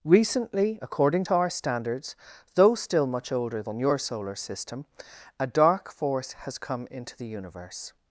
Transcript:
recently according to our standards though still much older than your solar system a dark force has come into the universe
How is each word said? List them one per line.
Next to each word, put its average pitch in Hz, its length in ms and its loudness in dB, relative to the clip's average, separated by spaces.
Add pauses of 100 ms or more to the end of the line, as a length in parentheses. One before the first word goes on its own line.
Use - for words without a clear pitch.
recently 214 760 2
according 156 440 2
to 185 120 0
our 175 140 2
standards 120 640 -4 (400)
though 208 200 8
still 160 320 0
much 123 260 -4
older 120 300 -2
than 110 160 -6
your 139 180 2
solar 104 380 -6
system 120 500 -10 (540)
a 135 80 -2
dark 160 440 4
force 135 420 -4
has - 260 -12
come 123 320 -8
into 123 260 -14
the 120 100 -10
universe 92 680 -12 (180)